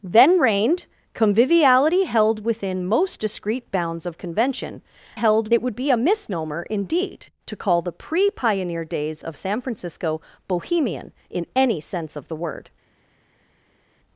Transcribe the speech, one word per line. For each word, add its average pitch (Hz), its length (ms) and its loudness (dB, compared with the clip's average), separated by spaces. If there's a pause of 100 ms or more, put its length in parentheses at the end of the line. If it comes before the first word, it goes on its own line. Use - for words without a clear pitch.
Then 254 360 6
reigned 240 460 2 (280)
conviviality 269 920 4
held 220 380 2
within 190 420 -2
most 277 340 0
discreet 220 520 -4
bounds 170 340 -2
of 170 120 -6
convention, 175 640 -4 (320)
held 214 380 2
it 220 100 2
would 233 120 -4
be 269 160 -4
a 240 60 4
misnomer, 175 720 -2
indeed, 208 580 -4 (200)
to - 80 -8
call 175 260 2
the 170 120 -6
pre 392 380 -2
pioneer 180 540 -2
days 156 380 -4
of 156 140 -8
San 208 240 -2
Francisco 170 600 -4 (260)
"Bohemian" 185 680 -2 (180)
in 175 240 -4
any 254 260 2
sense 165 360 -4
of 151 120 -10
the 156 80 -4
word. - 340 -8 (1500)